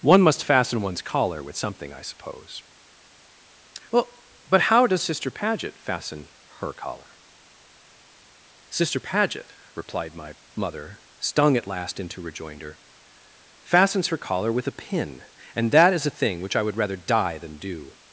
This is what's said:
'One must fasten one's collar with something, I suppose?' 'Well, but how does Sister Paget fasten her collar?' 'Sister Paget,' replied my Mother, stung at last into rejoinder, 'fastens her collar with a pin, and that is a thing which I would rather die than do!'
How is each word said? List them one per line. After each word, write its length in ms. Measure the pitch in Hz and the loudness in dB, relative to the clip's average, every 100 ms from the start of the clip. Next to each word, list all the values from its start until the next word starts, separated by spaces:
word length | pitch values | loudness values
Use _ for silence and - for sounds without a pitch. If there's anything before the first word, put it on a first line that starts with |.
'One 200 | 135 196 | 8 8
must 220 | 175 - | 8 4
fasten 380 | - 135 123 117 | 4 4 4 -2
one's 220 | 101 90 | -2 -6
collar 400 | - 143 101 80 | -4 0 0 -2
with 120 | 71 | -8
something, 380 | - 107 101 71 | -6 -6 -6 -12
I 80 | 67 | -12
suppose?' 640 | - - - - - - - - - - - - - _ _ - - - - | -14 -14 -14 -14 -16 -18 -20 -20 -20 -20 -20 -20 -20 _ _ -20 -18 -18 0
'Well, 280 | 240 - - - - - | 0 0 -12 -20 -20 0
but 120 | 185 | 2
how 260 | - 226 247 | 4 4 4
does 160 | 185 | 2
Sister 280 | - 156 135 | -2 -4 -6
Paget 480 | - 208 226 78 - | -4 -4 -4 -6 -8
fasten 520 | - 87 - 78 73 - - - | -6 -6 -6 -12 -14 -20 -20 -10
her 140 | 82 | -8
collar?' 460 | - 69 64 - - - - - _ - - - - - - - _ _ - - | -8 -10 -10 -16 -20 -20 -20 -20 _ -20 -20 -20 -20 -20 -20 -20 _ _ -20 -12
'Sister 320 | - 170 131 | -4 -2 -2
Paget,' 540 | - - 202 - - - - | -2 -2 0 -4 -12 -20 -14
replied 400 | - - 92 82 | -12 -6 -6 -6
my 200 | 85 78 - _ | -10 -14 -16 _
Mother, 480 | - 95 78 78 98 - _ | -6 -6 -6 -14 -16 -20 _
stung 380 | - - 147 127 | -2 2 4 2
at 100 | 101 | 0
last 320 | 92 90 - | -6 -6 -8
into 220 | 87 - | -8 -8
rejoinder, 580 | 85 - 80 76 76 76 - - - - - - - - | -10 -10 -12 -12 -14 -16 -20 -20 -20 -20 -20 -20 -20 -20
'fastens 460 | - 175 196 202 - | 2 4 6 2 -2
her 100 | 160 | -4
collar 360 | - 92 110 | -2 -2 0
with 160 | 117 131 | 0 -4
a 100 | - | -8
pin, 460 | - 185 82 64 - - - | -6 -4 -4 -8 -20 -20 -8
and 200 | - 113 | -2 4
that 200 | 147 180 | 6 6
is 140 | 175 143 | 4 -2
a 100 | - | 0
thing 240 | 117 87 | -2 -2
which 140 | 95 | -2
I 80 | 120 | 0
would 140 | 107 101 | 0 0
rather 200 | 104 95 | -2 -2
die 400 | 92 113 92 80 | 2 2 2 -4
than 200 | 78 76 | -10 -10
do!' 420 | 95 85 69 - _ | -8 -8 -10 -20 _